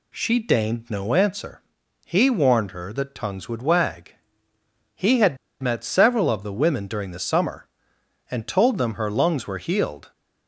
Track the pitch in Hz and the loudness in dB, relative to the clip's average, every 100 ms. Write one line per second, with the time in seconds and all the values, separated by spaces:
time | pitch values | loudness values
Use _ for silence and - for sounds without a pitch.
0 | _ - - 240 226 120 107 117 113 101 | _ -8 0 0 2 2 2 -2 -4 -4
1 | 101 147 202 - - - _ _ _ _ | 0 2 2 -2 -12 -14 _ _ _ _
2 | _ 175 269 220 135 120 101 90 92 120 | _ 2 2 4 4 4 2 -8 -8 -6
3 | 139 - 104 98 - 117 131 175 131 80 | -6 -6 -6 -6 -8 -4 0 0 0 -6
4 | - _ _ _ _ _ _ _ _ _ | -20 _ _ _ _ _ _ _ _ _
5 | 202 254 202 135 _ _ 131 117 - - | 0 4 2 2 _ _ -4 -4 -2 4
6 | 220 240 156 107 101 101 160 127 98 107 | 4 4 0 0 -4 0 0 0 -4 -6
7 | 98 85 - 165 180 71 _ _ _ _ | -6 -8 -2 0 0 -6 _ _ _ _
8 | _ _ _ 120 - - 240 202 117 101 | _ _ _ -8 0 2 2 2 -2 -2
9 | 107 104 165 151 - 95 - 202 107 73 | -2 0 0 0 -4 -6 -2 -2 -2 -6
10 | - _ _ _ | -18 _ _ _